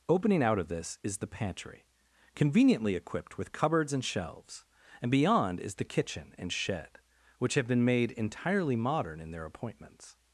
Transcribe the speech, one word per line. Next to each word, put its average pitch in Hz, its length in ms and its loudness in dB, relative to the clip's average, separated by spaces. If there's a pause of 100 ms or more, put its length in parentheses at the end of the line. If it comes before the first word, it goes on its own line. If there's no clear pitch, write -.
Opening 185 340 4
out 110 160 4
of 82 80 -4
this 82 360 -6
is 101 140 -4
the 107 100 -6
pantry, - 580 -8 (500)
conveniently 151 600 6
equipped - 420 -6
with - 140 -6
cupboards 156 420 2
and 131 100 -2
shelves, - 640 -8 (360)
and 120 100 -2
beyond 135 480 2
is - 160 -8
the - 100 -4
kitchen - 520 -4
and 92 140 -8
shed - 480 -6 (380)
which 123 160 -2
have 127 140 0
been 123 180 4
made 120 260 2
entirely 143 640 -2
modern 113 420 -2
in 80 120 -12
their 82 160 -8
appointments. - 720 -14 (160)